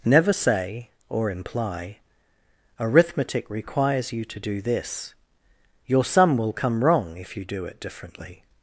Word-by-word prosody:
Never 160 - +6
say, 115 - 0 0.2
or 110 -1 -1
imply, 95 0 -6 0.8
Arithmetic 155 +4 +3
requires 130 +4 -1
you 115 -1 -4
to 110 -1 -11
do 100 -1 -5
this; 120 +3 -3 0.7
your 130 0 +3
sum 185 -8 +6
will 110 -2 -2
come 120 +1 -1
wrong 120 - +3
if 90 0 -12
you 100 - -7
do 95 -1 -7
it - - -13
differently.'' - - -13
115 Hz, 140 wpm, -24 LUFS, 100-135 Hz, 0.8 s, Never